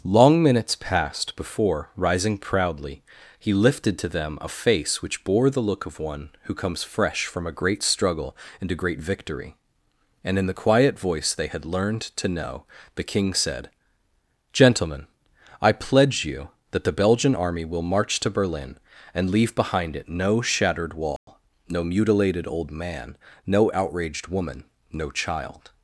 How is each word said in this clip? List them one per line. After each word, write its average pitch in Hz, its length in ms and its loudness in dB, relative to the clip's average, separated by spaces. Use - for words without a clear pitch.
Long 123 380 8
minutes 127 340 2
passed - 600 -4
before, 82 600 -2
rising 92 440 0
proudly, 78 640 -4
he 107 140 0
lifted 104 460 2
to 87 100 -4
them 78 320 -4
a - 80 -10
face - 540 0
which - 240 -8
bore 117 240 4
the 139 120 -2
look 104 240 -2
of - 140 -12
one 73 300 -8
who - 100 -6
comes 90 300 -4
fresh - 420 -2
from 85 200 -8
a 82 60 -6
great 92 320 -2
struggle 80 500 0
and 92 100 -4
a 87 40 0
great 80 260 -4
victory, 78 540 -6
and 95 140 0
in 95 80 2
the 92 80 -4
quiet 117 440 2
voice 82 360 -2
they 78 140 -4
had 76 180 -8
learned 98 340 -2
to 101 140 -4
know, 69 340 -6
the - 80 -4
king 98 300 0
said: - 360 -4
'Gentlemen, 85 520 4
I 110 120 6
pledge 135 500 4
you 71 240 -8
that - 140 -2
the 78 100 0
Belgian 120 400 4
army 85 300 -2
will 85 160 -4
march 95 400 0
to 123 80 -2
Berlin 82 480 -4
and 92 160 0
leave 110 240 2
behind 87 440 -2
it 78 100 -12
no 95 320 0
shattered 85 540 -2
wall, 78 460 -8
no 85 160 -2
mutilated 95 640 2
old 80 240 -6
man, 80 460 -10
no 101 280 4
outraged 85 540 -4
woman, 80 360 -4
no 78 180 -6
child.'" - 600 -6